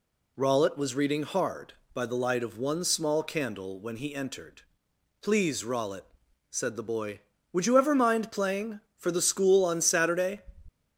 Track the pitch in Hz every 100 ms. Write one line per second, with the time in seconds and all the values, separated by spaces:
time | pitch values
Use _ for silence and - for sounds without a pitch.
0 | _ _ _ - 135 135 170 147 143 123
1 | 143 147 143 190 143 78 - - _ 131
2 | 120 123 123 123 117 104 135 160 175 -
3 | 156 151 151 160 127 98 95 95 110 113
4 | 147 143 131 - 82 - _ _ _ _
5 | _ _ 202 214 175 113 107 123 107 95
6 | - _ _ _ _ - 127 110 113 113
7 | 104 101 _ _ _ 175 180 262 269 285
8 | 233 226 214 - 196 196 220 208 _ _
9 | 175 175 - - 190 196 180 170 - 175
10 | 165 175 185 202 - - - _ _